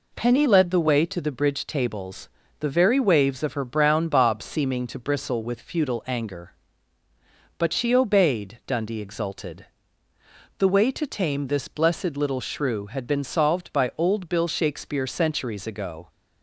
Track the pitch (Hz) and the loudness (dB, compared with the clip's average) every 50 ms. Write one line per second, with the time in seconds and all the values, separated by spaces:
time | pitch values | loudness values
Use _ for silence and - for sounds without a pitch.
0 | _ _ _ - - 247 247 277 302 269 208 185 185 175 180 180 156 156 147 143 | _ _ _ 0 2 4 4 4 6 6 6 6 6 4 2 2 4 4 4 4
1 | 165 - - 175 143 151 135 - 147 143 143 - - - - 147 123 117 110 101 | 2 2 -2 -4 -4 -4 -2 0 0 0 0 -2 -8 -4 -2 -2 -2 -2 -2 -6
2 | 95 95 95 - - - _ _ _ _ _ _ - 147 135 170 175 202 254 277 | -8 -8 -10 -12 -16 -18 _ _ _ _ _ _ -6 -2 2 4 4 4 4 2
3 | 247 202 175 147 139 135 131 - 156 143 - 147 135 123 - 156 147 151 156 160 | 4 4 4 4 4 2 0 -2 -6 -4 -2 -4 -6 -2 0 2 4 4 4 2
4 | 165 160 147 135 123 117 110 107 - - - 160 143 131 131 123 123 120 - 127 | 0 2 4 4 4 4 2 -2 -8 -6 -2 -2 0 0 -2 -2 -4 -6 -8 -8
5 | - 143 143 139 - - 127 117 110 117 120 - - - - 170 151 131 123 117 | -4 -4 -4 -4 -2 -4 -4 -4 -2 -4 -6 -8 -10 -6 -2 -2 0 0 -2 -4
6 | - - 127 120 113 101 95 85 85 - _ _ _ _ _ _ _ _ _ _ | -4 -4 -4 -4 -4 -6 -8 -10 -12 -16 _ _ _ _ _ _ _ _ _ _
7 | _ _ _ _ _ _ _ _ _ _ _ _ 175 165 - - - 233 240 254 | _ _ _ _ _ _ _ _ _ _ _ _ -2 -2 0 -2 0 2 4 4
8 | 262 202 214 202 185 156 127 107 101 95 - - _ - 135 117 110 104 113 110 | 4 4 4 4 4 4 2 0 -4 -8 -12 -18 _ -4 -2 -2 -2 -2 -4 -6
9 | 104 95 - - 110 98 98 - - 90 80 90 - _ _ _ _ _ _ _ | -6 -8 -6 -4 -4 -4 -4 -8 -10 -10 -10 -12 -16 _ _ _ _ _ _ _
10 | _ _ _ _ _ _ - - - _ _ _ 196 190 180 196 214 262 262 - | _ _ _ _ _ _ -20 -20 -20 _ _ _ 0 2 4 4 2 2 0 -2
11 | 311 - - - 190 151 139 139 143 123 143 143 - - _ - 160 165 170 - | -6 -6 -4 -4 -2 -2 0 -2 -2 -2 -2 -2 -2 -6 _ 0 2 2 2 0
12 | - 175 135 143 147 139 135 127 - - - - 147 131 117 104 101 98 113 139 | -4 -4 -2 -2 -2 -2 -2 -4 -4 -8 -6 -2 -2 -2 -2 -2 -6 -6 -8 -8
13 | 123 117 143 143 139 - - 170 151 147 165 185 - - - 147 127 123 - - | -2 -2 -2 -2 -2 -2 0 0 2 2 2 0 -4 -4 0 0 0 0 0 0
14 | 170 180 202 208 180 - 180 170 170 165 - - 170 151 147 - - _ 151 139 | 0 0 0 -2 -2 -2 0 0 0 -2 -2 0 -2 -2 -2 -4 -8 _ -4 -4
15 | 135 131 - - 170 160 151 - - 120 107 101 - 113 101 107 101 90 80 80 | -4 -4 -2 -2 -2 0 0 -4 -6 -6 -6 -6 -8 -8 -8 -6 -8 -8 -8 -10
16 | 87 _ _ _ _ _ _ _ | -14 _ _ _ _ _ _ _